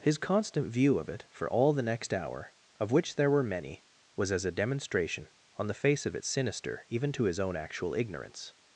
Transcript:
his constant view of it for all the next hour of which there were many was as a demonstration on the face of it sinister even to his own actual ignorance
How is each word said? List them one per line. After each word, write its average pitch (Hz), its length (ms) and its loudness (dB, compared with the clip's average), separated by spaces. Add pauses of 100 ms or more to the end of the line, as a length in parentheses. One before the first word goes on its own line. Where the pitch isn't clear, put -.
his 151 160 2
constant 185 500 0
view 123 300 4
of 78 120 -4
it - 200 -10
for - 180 -4
all 135 260 4
the 139 100 0
next 113 280 -2
hour 73 420 -4 (260)
of 107 120 0
which 160 240 2
there 143 140 4
were 143 140 4
many 87 400 -6 (320)
was 98 160 0
as 95 140 0
a 90 60 2
demonstration 101 760 -2 (300)
on 104 100 -2
the 104 80 -4
face 143 320 2
of 87 80 -4
it - 100 -6
sinister 107 640 -4
even 127 220 -2
to 131 140 0
his 90 140 2
own 95 160 0
actual 78 380 -4
ignorance 80 640 -6 (200)